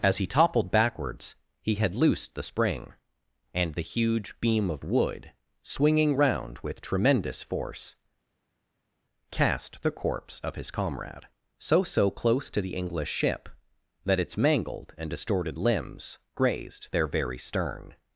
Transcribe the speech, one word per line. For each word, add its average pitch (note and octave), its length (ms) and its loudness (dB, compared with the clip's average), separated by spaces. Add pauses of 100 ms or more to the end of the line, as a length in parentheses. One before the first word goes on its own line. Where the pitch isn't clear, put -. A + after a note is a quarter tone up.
As G2 140 4
he G2 80 0
toppled B2+ 460 2
backwards E2 640 0 (260)
he A2 140 0
had F#2+ 180 0
loosed B2 400 2
the - 100 -4
spring, F2+ 500 -2 (600)
and F2 220 0
the F2 80 -2
huge A2+ 580 0
beam A2 300 2
of D2+ 120 -4
wood, D#2+ 480 -2 (300)
swinging D3+ 540 2
round D#2 460 0
with D#2 200 -6
tremendous F#2+ 640 2
force, - 540 -4 (1300)
cast - 520 0
the - 80 0
corpse - 500 -6
of D#2 140 -6
his - 160 -2
comrade D2 560 -6 (340)
so F3+ 220 4
so G2+ 260 4
close A#2+ 400 0
to G2+ 140 -2
the F#2 120 -6
English E2+ 360 -2
ship - 380 -2 (560)
that F#2 160 2
its - 180 -2
mangled G2+ 580 0
and D#2+ 140 -6
distorted D#2+ 480 0
limbs D#2 600 -2 (160)
grazed C#2+ 580 -2
their D#2+ 140 2
very C2+ 320 -2
stern. G#1+ 580 -4 (180)